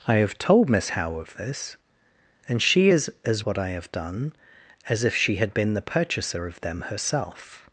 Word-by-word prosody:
I 115 - +4
have 105 -1 +2
told 220 +5 +6
Miss - - +2
Howe 80 -3 -3
of 80 - -14
this; - - -8 0.7
and 120 -1 0
she 185 - +6
is 170 -7 +4
as 110 -2 0
what 100 -2 -2
I 95 -1 -3
have 90 -1 -8
done 95 - -6 0.6
as - - 0
if - - +2
she - - +3
had 110 -3 -1
been 105 -1 0
the 100 - -2
purchaser 165 - -2
of 85 -1 -13
them 85 +1 -7
herself. - - -5
105 Hz, 195 wpm, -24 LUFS, 90-120 Hz, 0.7 s, told